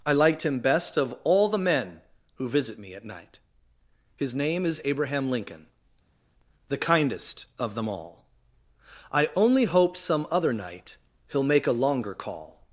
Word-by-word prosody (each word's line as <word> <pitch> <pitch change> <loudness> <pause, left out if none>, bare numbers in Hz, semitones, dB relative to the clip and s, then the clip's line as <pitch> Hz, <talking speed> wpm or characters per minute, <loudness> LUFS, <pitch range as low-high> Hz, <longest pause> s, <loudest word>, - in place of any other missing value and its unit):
I 150 - +1
liked 155 +2 +4
him 140 -5 -2
best 160 +7 +3
of 130 -3 0
all 195 +5 +4
the 215 0 -1
men 125 - -1 0.3
Who 130 - -6
visit 120 -5 -1
me 95 -2 -15
at 100 - -16
night. 95 -6 -16 0.8
His 135 -3 -2
name 155 +7 -2
is 165 -2 +2
Abraham 140 -1 -2
Lincoln, 90 -11 -6 1.0
The 140 - -3
kindest 165 -4 +1
of 115 -3 -5
them 115 -1 -4
all. 100 -2 -11 0.9
I 150 +1 +2
only 240 +5 +4
hope 180 -1 +3
some 170 -4 +2
other 175 -5 +1
night 90 -5 -9 0.3
He'll 140 -1 0
make 145 +1 +3
a - - +3
longer 125 -5 -1
call. - - -12
140 Hz, 160 wpm, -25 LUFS, 115-165 Hz, 1.0 s, liked